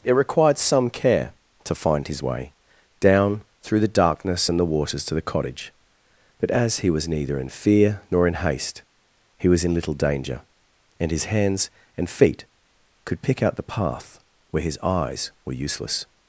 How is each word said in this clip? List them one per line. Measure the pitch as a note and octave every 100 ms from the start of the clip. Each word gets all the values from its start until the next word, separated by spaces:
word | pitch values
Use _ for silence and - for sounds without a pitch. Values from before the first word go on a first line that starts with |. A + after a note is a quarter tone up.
It | A#2
required | B2+ C3+ - D#3 C#3
some | - C#3 B2
care | - C3+ F#2 B1 - _ _
to | -
find | E2 E2+ D2 C#2
his | C#2+
way | C2 B1 C2 _ _ _ _ _
down | G2 G2 G2+ G#2 - _
through | - G#2+
the | G#2+ G#2+
darkness | E2+ D#2 F#2+ F2 -
and | E2+
the | F2
waters | D#2 D2+ D2
to | -
the | D#2
cottage, | - D#2 C2+ B1+ - _ _ _ _ _ _ _
but | F2
as | B2 A#2 -
he | F#2+
was | D#2 D#2+
neither | D#2 C2+ C#2
in | C2
fear | - G#2 G#2 G#2 G#2 -
nor | F2+ F2
in |
haste, | D#2 E2+ C2+ - - _ _ _ _ _ _
he | F#2
was | F2
in | F2
little | E2+ E2
danger, | D2 D2 C#2+ C2 B1+ _ _ _ _ _ _
and | E2+
his | D#2+
hands | - A2 G2+ G2 - _ _ -
and | F2
feet | - - - - _ _ _ _ _
could | - F2+
pick | - C3
out | G#2+
the | - -
path | - F2 A#1+ - - _ _ _
where | D#2
his | D#2 C#2+
eyes | F#2 F#2 C2+ - - _
were | -
useless. | B1+ C#2+ - G#1+ - - _